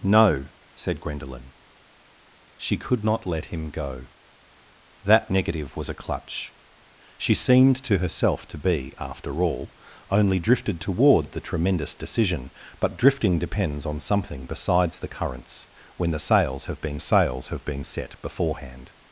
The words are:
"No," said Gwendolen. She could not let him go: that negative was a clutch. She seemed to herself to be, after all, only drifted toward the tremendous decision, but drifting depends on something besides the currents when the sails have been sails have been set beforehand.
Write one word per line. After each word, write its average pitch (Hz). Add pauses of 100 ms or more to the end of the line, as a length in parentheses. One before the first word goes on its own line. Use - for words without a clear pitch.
"No," 98 (280)
said 85
Gwendolen. 67 (1040)
She -
could 113
not 110
let 80
him 80
go: 67 (960)
that 107
negative 80
was 76
a 78
clutch. - (640)
She -
seemed 127
to 101
herself 87
to -
be, 73
after 71
all, 73 (340)
only 98
drifted 90
toward 95
the 78
tremendous 85
decision, 76 (280)
but 92
drifting 107
depends 76
on 76
something 73
besides 90
the 78
currents - (300)
when 85
the 80
sails 76
have 76
been 73
sails 69
have 76
been 69
set -
beforehand. 65 (220)